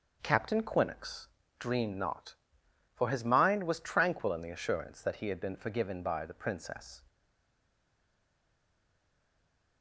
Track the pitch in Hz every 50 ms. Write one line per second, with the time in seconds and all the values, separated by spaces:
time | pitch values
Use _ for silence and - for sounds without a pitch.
0 | _ _ _ _ - - 151 110 - - 214 220 220 - - 165 113 73 - -
1 | - - - - - _ _ _ _ _ _ _ - 120 123 123 117 104 98 95
2 | 95 82 - - _ - - _ _ _ _ _ _ _ _ _ _ _ _ -
3 | 127 113 139 123 113 117 123 139 160 190 208 208 185 165 160 - - - - 185
4 | 165 180 165 - - 104 87 82 85 85 85 - - - 104 80 73 69 - -
5 | - 95 87 - 110 104 92 85 101 98 92 - - 117 101 120 107 95 95 90
6 | 90 90 82 78 80 80 87 _ - 117 98 82 - - - - - - - -
7 | - - _ _ _ _ _ _ _ _ _ _ _ _ _ _ _ _ _ _
8 | _ _ _ _ _ _ _ _ _ _ _ _ _ _ _ _ _ _ _ _
9 | _ _ _ _ _ _ _ _ _ _ _ _ _ _ _ _